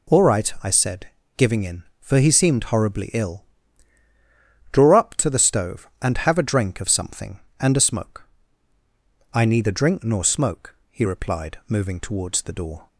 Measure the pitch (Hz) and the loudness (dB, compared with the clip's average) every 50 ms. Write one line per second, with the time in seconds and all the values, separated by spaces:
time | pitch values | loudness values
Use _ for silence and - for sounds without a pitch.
0 | _ - 160 180 196 147 107 107 110 - - - - 98 - - - 101 92 90 | _ 4 4 6 6 4 4 2 0 -4 -6 -6 -4 0 0 0 0 0 -4 -10
1 | - - _ _ _ _ _ - 131 110 113 110 98 87 87 90 - - _ _ | -14 -20 _ _ _ _ _ 2 2 2 2 -2 -4 -6 -10 -14 -16 -20 _ _
2 | - - 135 135 131 160 147 - 190 175 139 117 - - 120 110 107 104 101 - | -4 0 2 4 4 4 4 4 4 2 2 0 -2 0 0 0 0 0 -2 -6
3 | 98 - - 117 110 87 85 98 _ _ _ _ _ _ _ _ _ _ _ _ | -8 -6 -4 -4 -4 -6 -8 -12 _ _ _ _ _ _ _ _ _ _ _ _
4 | _ _ _ _ _ _ _ _ _ _ _ _ _ - - 139 139 151 180 226 | _ _ _ _ _ _ _ _ _ _ _ _ _ -2 4 6 6 8 6 6
5 | 220 - - - - 156 131 123 - - - 107 90 87 - - - - _ _ | 4 0 -6 -4 -2 -2 0 0 0 0 0 -2 -4 -6 -10 -14 -18 -20 _ _
6 | - 127 123 - - 160 165 - 135 - - 131 107 95 - - - - - - | -2 -2 -2 0 0 2 2 2 0 0 0 0 0 0 -6 -6 -2 -2 -2 -2
7 | 87 - - - 101 101 92 - _ _ _ _ - 131 135 135 - - - - | -2 -8 -12 -14 -14 -14 -14 -18 _ _ _ _ 0 2 2 2 2 0 -2 -6
8 | - _ _ - - _ _ _ _ _ _ _ _ _ _ _ _ _ _ _ | -8 _ _ -20 -20 _ _ _ _ _ _ _ _ _ _ _ _ _ _ _
9 | _ _ _ _ _ _ - 120 117 113 113 117 104 110 95 - 135 165 196 - | _ _ _ _ _ _ 0 0 2 2 2 0 0 -2 -2 0 0 0 0 -2
10 | - 113 113 95 85 - - - 147 110 82 _ - - _ _ _ _ _ - | -4 -4 -4 -2 -2 -2 0 0 -2 -2 -2 _ -16 -20 _ _ _ _ _ -2
11 | 117 98 90 - - - 90 82 80 76 - - _ _ 113 107 95 95 90 87 | -2 -2 -2 -4 -4 -6 -4 -6 -6 -10 -12 -16 _ _ -4 -4 -2 -4 -8 -10
12 | - - 107 98 90 90 - - - - 85 95 87 80 78 82 - _ _ | -8 -8 -6 -6 -6 -6 -6 -6 -6 -6 -10 -8 -10 -10 -10 -14 -18 _ _